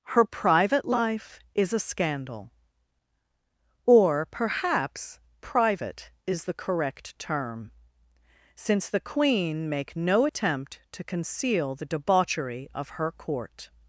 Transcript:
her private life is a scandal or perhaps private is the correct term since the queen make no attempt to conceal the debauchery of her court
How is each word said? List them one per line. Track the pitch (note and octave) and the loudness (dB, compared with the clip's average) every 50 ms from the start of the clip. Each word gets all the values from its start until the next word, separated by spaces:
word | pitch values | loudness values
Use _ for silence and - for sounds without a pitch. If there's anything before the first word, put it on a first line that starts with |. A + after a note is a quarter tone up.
| _ | _
her | - - A#3 A3+ | 2 4 4 4
private | - - - - G3 E3 E3 F#3+ G3+ C4+ C#4+ - | 4 0 0 2 6 6 6 6 4 2 0 0
life | - A#3+ - A#3 A3+ A3 A3 - - - - - _ _ | 0 -2 0 0 -2 -2 -4 -8 -14 -20 -20 -20 _ _
is | G3+ G3 F3+ A3+ | 0 0 2 0
a | G#3+ | -4
scandal | - - - - F3 D#3 D3 C#3 C3 B2+ A#2+ G#2+ G2 A#2+ _ _ _ _ _ _ _ _ _ _ _ _ _ _ _ _ _ _ _ _ _ _ _ _ _ _ _ - | -4 -4 -4 -2 -2 -2 -2 -4 -6 -8 -10 -12 -12 -16 _ _ _ _ _ _ _ _ _ _ _ _ _ _ _ _ _ _ _ _ _ _ _ _ _ _ _ 8
or | B3 A3+ G3 E3+ D3 D3 D#3+ | 8 8 8 6 2 0 -4
perhaps | _ - - A#3 G#3+ - - - F4+ D#4+ F#3+ C3+ - _ - - - - _ _ _ _ _ | _ -4 -4 -4 -2 -2 -2 -2 0 0 0 -2 -4 _ -14 -16 -16 -18 _ _ _ _ _
private | - - - B3 A3+ A3+ G3+ - B2+ G2 - - - - _ _ _ | -20 -2 0 2 2 2 0 -2 -6 -10 -10 -12 -20 -20 _ _ _
is | - F#3 E3 | -4 -4 -4
the | - - E3 | -4 -8 -8
correct | - - - F#3 E3 D3+ C3+ - - - - - _ | -6 -4 -4 -2 -2 -2 -4 -4 -10 -18 -18 -16 _
term | - - D#3+ C#3+ C3 A#2 A2+ A2+ A2 A2 - - - _ _ _ _ _ _ _ _ _ _ _ _ _ _ | -8 -4 -4 -4 -4 -4 -8 -10 -12 -14 -18 -20 -20 _ _ _ _ _ _ _ _ _ _ _ _ _ _
since | - - - G#3 G3+ - - | -8 0 0 0 0 0 -2
the | - G3+ | -4 -4
queen | _ - - C#4+ D4 C#4+ B3+ G3+ F3 D#3+ D#3 D#3 D#3+ D#3 | _ -2 -2 2 2 2 2 2 0 -2 -2 -2 -2 -2
make | D3+ C#3+ C#3+ - - | -2 -4 -4 -6 -4
no | E3 E3+ F3+ F#3+ A3 C4+ | -2 0 2 4 4 2
attempt | D4+ _ - - F3+ D3 C3 C3+ - - - _ _ | 2 _ -2 -2 -2 -2 -2 -6 -10 -16 -20 _ _
to | - - | -16 -16
conceal | F3+ - F3+ F3 D#3+ - - - - B3+ A3+ F3 D3 C3+ C3+ | -10 -6 -6 -4 -4 -4 -6 -4 -2 0 0 0 0 -2 -6
the | C#3 D#3 | -8 -6
debauchery | C#3+ - D3 D3 - F#3+ F#3 F#3 - - E3 C#3 B2+ A#2+ B2+ C3+ - | -6 -6 -4 2 4 4 4 4 2 -2 -4 -4 -6 -6 -8 -10 -10
of | - C3+ C#3+ - - | -8 -8 -8 -8 -6
her | - D#3+ D#3+ | -6 -6 -6
court | - - - - D3+ B2+ A2 - _ - - - _ _ _ | -6 -8 -6 -6 -6 -6 -6 -10 _ -20 -20 -20 _ _ _